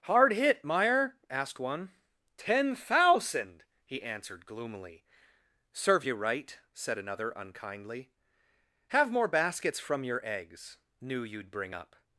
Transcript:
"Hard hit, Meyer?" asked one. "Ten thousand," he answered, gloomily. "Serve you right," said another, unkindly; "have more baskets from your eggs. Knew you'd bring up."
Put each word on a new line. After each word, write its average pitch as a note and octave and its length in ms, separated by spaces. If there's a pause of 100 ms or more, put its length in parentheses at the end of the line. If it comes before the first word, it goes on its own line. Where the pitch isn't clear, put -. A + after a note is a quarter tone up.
"Hard A#3+ 280
hit, C4 300
Meyer?" A#3 540 (120)
asked C3+ 300
one. D3 320 (460)
"Ten C4 380
thousand," A3 880 (200)
he C3 160
answered, G2+ 460
gloomily. G#2 560 (720)
"Serve F#3 300
you C3 120
right," A2+ 440 (140)
said - 240
another, G2+ 340
unkindly; G2+ 800 (800)
"have C4+ 220
more A#3+ 160
baskets E3 520
from C#3 240
your B2 220
eggs. F2+ 540 (200)
Knew B2+ 240
you'd G#2 280
bring F#2+ 240
up." F2 220 (220)